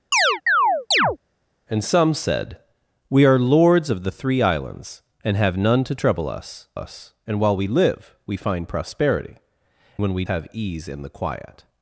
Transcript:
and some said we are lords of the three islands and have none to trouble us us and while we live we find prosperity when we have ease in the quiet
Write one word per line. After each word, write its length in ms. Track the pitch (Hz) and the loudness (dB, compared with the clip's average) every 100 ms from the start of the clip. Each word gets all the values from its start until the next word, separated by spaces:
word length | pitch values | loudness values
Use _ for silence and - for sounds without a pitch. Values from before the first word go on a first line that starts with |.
| _ - 622 466 906 - 960 640 494 - 784 392 _ _ _ _ _ | _ 0 0 0 0 2 2 0 0 0 0 -2 _ _ _ _ _
and 140 | 110 | -4
some 300 | - 175 160 | 0 2 2
said 440 | 151 - 65 - - _ _ _ _ _ | 0 -2 -4 -4 -14 _ _ _ _ _
we 160 | 135 139 | 6 6
are 120 | 131 | 6
lords 520 | 123 151 170 175 156 | 4 6 6 4 0
of 140 | 95 | -4
the 80 | 95 | -4
three 300 | - 131 131 | -4 -2 2
islands 600 | 104 80 65 50 - - _ _ | 2 0 -4 -12 -16 -20 _ _
and 120 | 113 101 | -2 0
have 220 | 101 90 | 0 2
none 260 | 104 127 | 2 2
to 100 | 127 | 0
trouble 360 | 139 131 87 76 | -2 0 0 -4
us 380 | 50 - - _ | -8 -12 -20 _
us 400 | - - - - _ | -12 -12 -16 -20 _
and 140 | - 104 | -6 0
while 180 | 107 98 | 0 0
we 100 | 98 | 0
live 480 | 135 160 - - _ - | 2 2 0 -12 _ -10
we 100 | 98 | -6
find 300 | 107 90 85 | -4 -4 -4
prosperity 680 | 82 - - 147 87 - - _ _ _ _ _ - | -8 -8 -2 -2 -2 -6 -18 _ _ _ _ _ -6
when 140 | 101 | -4
we 100 | 92 92 | -2 -2
have 220 | 90 73 | -4 -6
ease 360 | 113 104 82 73 | -8 -6 -6 -8
in 140 | 71 | -10
the 60 | 69 | -12
quiet 540 | - 85 62 - - _ _ | -8 -8 -8 -12 -20 _ _